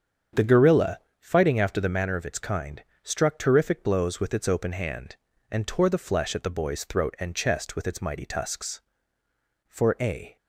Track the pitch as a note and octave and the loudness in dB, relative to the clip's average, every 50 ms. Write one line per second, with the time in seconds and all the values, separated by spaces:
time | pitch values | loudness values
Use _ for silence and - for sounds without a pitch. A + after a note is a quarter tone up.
0 | _ _ _ _ _ _ - A2 A2 A2 B2+ B2 C3+ D#3+ E3 B2 F2+ F#2+ F#2 - | _ _ _ _ _ _ 0 0 4 6 6 8 8 8 6 6 4 0 -4 -10
1 | _ _ _ _ _ - - F3 F#3 E3+ B2+ A2 G2+ F#2+ - G2+ F#2+ F#2 F2+ F#2 | _ _ _ _ _ 2 2 4 4 4 4 2 0 0 0 -2 -2 0 0 0
2 | F#2+ F#2+ F#2+ F2 E2 C#2+ - - - - G#2+ E2+ C#2+ C#2+ D2+ - _ _ _ _ | -2 -2 -4 -4 -6 -8 -10 -8 -6 -4 -4 -4 -6 -8 -14 -16 _ _ _ _
3 | _ - - - D#3+ D3+ - _ - C3+ B2+ D3 D#3+ - F3 _ _ G#2 G2 F#2 | _ -10 -2 0 0 0 0 _ 2 4 4 4 4 2 -6 _ _ 0 0 0
4 | F2 F2 - - F#2+ - - G#2+ - G2 F#2 F2 - F2+ F2 F2+ F2+ D#2 B1 A#1+ | 0 -2 -2 -4 -4 -4 -4 -4 0 -2 -2 -2 -2 -6 -6 -6 -6 -8 -8 -10
5 | C2 - - _ _ _ _ _ _ _ - A2 G#2+ - - - F3+ F#3 F#3 F3 | -12 -16 -20 _ _ _ _ _ _ _ -6 -4 -4 -4 0 2 2 2 2 -2
6 | - - G2 E2+ D2 - - - - F#2+ F2 F2 D#2+ C#2+ C#2+ - - _ - F#2+ | -2 -2 -2 -2 -2 -2 -6 -4 -6 -4 -4 -4 -4 -4 -4 -6 -8 _ -2 -2
7 | D#2+ - - - F2+ E2+ E2+ - - B2+ F2 - - - - - - F#2 - - | -2 -2 -4 -6 -8 -6 -6 -2 0 0 0 -2 -4 -8 -10 -6 -6 -6 -6 -4
8 | F#2+ D#2+ D2 D2+ D#2 _ - - - - - - - - - - _ _ _ _ | -6 -6 -6 -8 -10 _ -6 -6 -6 -6 -10 -10 -10 -12 -12 -12 _ _ _ _
9 | _ _ _ _ _ _ _ _ _ _ _ _ _ _ _ - A#2+ A2+ - - | _ _ _ _ _ _ _ _ _ _ _ _ _ _ _ 0 2 2 2 0
10 | B2 A2+ D#2+ - - - _ _ _ | -2 -4 -4 -6 -12 -18 _ _ _